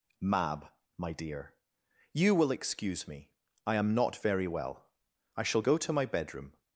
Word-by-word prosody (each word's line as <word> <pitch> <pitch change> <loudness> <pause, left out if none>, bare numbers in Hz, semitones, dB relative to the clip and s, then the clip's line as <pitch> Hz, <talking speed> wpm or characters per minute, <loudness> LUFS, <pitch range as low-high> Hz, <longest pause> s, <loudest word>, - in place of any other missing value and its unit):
'Mab, 85 -6 0 0.3
my 85 -2 -4
dear, 75 -3 -8 0.6
you 185 +7 +6
will 160 -7 +5
excuse 100 -7 -3
me, 70 -1 -14 0.3
I 110 - +2
am 105 0 +3
not 120 +2 +3
very 95 -3 +1
well; 85 -1 -6 0.4
I - - -2
shall 115 - +3
go 145 +7 +5
to 160 0 -1
my 140 -3 +3
bedroom.' 70 - -5
95 Hz, 160 wpm, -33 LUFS, 80-130 Hz, 0.6 s, you